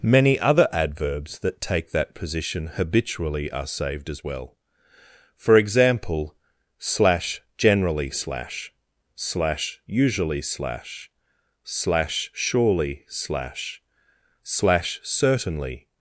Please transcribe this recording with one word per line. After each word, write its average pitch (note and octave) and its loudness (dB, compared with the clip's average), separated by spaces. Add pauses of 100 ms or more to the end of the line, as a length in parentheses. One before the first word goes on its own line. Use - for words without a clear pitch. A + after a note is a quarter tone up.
Many C3+ 6
other D3 4
adverbs D2 -2
that - -4
take - -4
that D#2 0
position D#2+ -6
habitually D#2+ -2
are C2+ -6
saved C#2+ -6
as D2+ -10
well, C2 -10 (800)
for - 6
example, G#2+ 2 (420)
slash - 0 (140)
generally F2+ 2
slash, - -10 (440)
slash - -4
usually F#2+ 0
slash, - -10 (540)
slash - -2
surely F2+ 0
slash, - -8 (600)
slash - 0
certainly D#2 -2 (140)